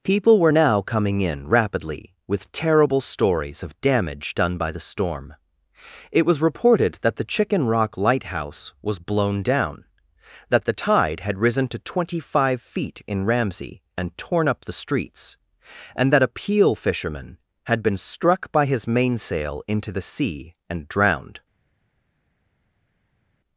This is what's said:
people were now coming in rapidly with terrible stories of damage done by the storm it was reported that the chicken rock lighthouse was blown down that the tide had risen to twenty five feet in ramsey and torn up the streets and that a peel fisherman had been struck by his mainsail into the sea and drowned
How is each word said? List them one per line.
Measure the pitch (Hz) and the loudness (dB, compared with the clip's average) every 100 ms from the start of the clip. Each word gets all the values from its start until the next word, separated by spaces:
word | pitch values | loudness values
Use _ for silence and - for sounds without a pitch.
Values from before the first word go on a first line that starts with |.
people | - 202 226 220 | 2 2 6 6
were | 165 | 6
now | 151 147 104 | 6 4 2
coming | - 110 101 101 | 0 0 0 0
in | 92 71 69 | 0 -2 2
rapidly | 120 110 90 80 76 - _ - | 2 2 -4 -6 -10 -12 _ -6
with | 98 - | -6 -4
terrible | - 165 156 147 135 | -4 2 4 4 2
stories | - - 107 85 73 73 | -2 0 2 2 -4 -8
of | 82 - | -10 -4
damage | 139 127 85 73 - | 0 0 0 -6 -8
done | - 90 90 | -2 -2 0
by | 80 | -4
the | 80 | -4
storm | - - 90 73 69 71 _ _ _ _ - - - | -8 -4 -4 -4 -12 -20 _ _ _ _ -20 -20 -2
it | 160 170 | 0 2
was | 147 | 0
reported | 160 - 240 202 98 - | 0 2 4 4 2 0
that | 117 - | -4 -2
the | |
chicken | - - 208 196 120 | -4 -2 0 0 2
rock | 113 110 - | 0 0 0
lighthouse | 104 131 - 85 73 - - _ | 0 0 -4 -8 -8 -10 -12 _
was | - 95 | -6 -6
blown | 85 104 101 101 | -2 0 0 0
down | 98 135 85 - _ _ _ _ - - _ | 0 0 -2 -6 _ _ _ _ -20 -20 _
that | 120 - | 0 0
the | |
tide | 110 - 208 82 80 | -4 2 2 2 -2
had | 101 95 | -6 0
risen | 117 120 131 | 0 2 -2
to | 107 | -4
twenty | - 180 175 170 | -6 -4 -4 -6
five | - 151 135 127 | -2 0 0 -2
feet | - - 120 - - | -6 -6 -6 -10 -6
in | 98 98 | -2 0
ramsey | 120 107 - 65 - _ - | 0 0 -4 -8 -14 _ -8
and | 87 - | -8 -8
torn | - 175 156 | -4 0 0
up | 120 | -2
the | - - | -6 -8
streets | - 135 69 - - - _ _ - - - | -4 -4 -4 -10 -10 -12 _ _ -20 -20 -14
and | - 131 | -2 2
that | 139 | 4
a | 127 | 2
peel | - - 208 170 | -2 -2 4 4
fisherman | 110 101 87 82 73 65 - _ _ - | 4 -2 -2 -6 -8 -12 -20 _ _ -4
had | 117 | 0
been | 107 95 | 0 0
struck | - - 175 185 - | 0 2 2 2 0
by | 151 135 | 0 2
his | 131 - | 0 0
mainsail | 117 127 117 - 82 73 73 - | 0 2 0 -2 -2 -4 -6 -4
into | 107 107 | -4 -2
the | 95 | -4
sea | - - 127 71 73 _ _ | 0 0 0 -4 -12 _ _
and | 87 73 | -8 -4
drowned | 98 101 73 - - _ _ _ _ _ _ _ _ _ _ _ _ _ _ _ _ _ _ _ _ _ | 2 2 2 -6 -20 _ _ _ _ _ _ _ _ _ _ _ _ _ _ _ _ _ _ _ _ _